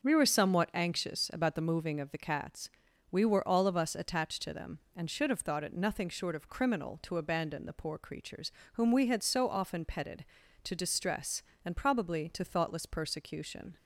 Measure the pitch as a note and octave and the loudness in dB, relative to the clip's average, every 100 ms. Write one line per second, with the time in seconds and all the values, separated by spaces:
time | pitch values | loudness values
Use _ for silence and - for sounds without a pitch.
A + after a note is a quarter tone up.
0 | C4 D#4 C4+ - F#3+ F3+ - - F3 E3 | 6 6 8 6 6 4 4 2 0 0
1 | - - - E3+ D#3+ D#3+ D#3+ E3 D#3+ D3 | -4 -4 -4 0 0 2 0 0 0 -4
2 | C#3+ - - D3 - - - _ _ _ | -6 -8 -4 -4 -4 -12 -14 _ _ _
3 | _ F3+ A3 G3 - F#3 G3 F3 D#3+ - | _ 4 6 4 4 4 6 4 0 -2
4 | E3+ F3 D#3 - - - - D#3 _ - | -2 -2 -2 -4 -6 -8 -10 -12 _ -8
5 | E3 - C#4+ A3+ - D3+ D3+ F3 G3+ G3+ | -6 -2 0 0 -2 -2 -4 -2 -2 -2
6 | F3+ - F3+ D#3 - - B3+ G3 - - | -6 -4 -4 -4 -10 0 0 0 -4 -10
7 | - F3 D#3 E3 D#3+ C#3+ - - D#3 D#3 | -4 -4 0 -2 -2 -6 -8 -8 -8 -8
8 | - C3+ - - - - - - A#3 B3+ | -10 -12 -12 -10 -12 -12 -12 0 4 6
9 | B3 A3+ - B3+ B3+ G3 F#3 E3+ E3 - | 4 2 2 2 2 0 -2 -4 -4 -4
10 | - - - - - - - E3+ F3+ - | -6 -8 -14 -20 -20 -16 -8 -4 -2 0
11 | F#3 - - - - _ - F3 C#4 B3+ | 0 -4 -4 -8 -10 _ -8 0 2 2
12 | F3 E3 D3+ - F3+ F3+ E3 D#3+ - - | 0 -2 -4 -6 -2 0 0 -2 -6 -6
13 | D#3 D#3 - D#3 D3+ - - E3 | -4 -6 -8 -10 -8 -10 -14 -16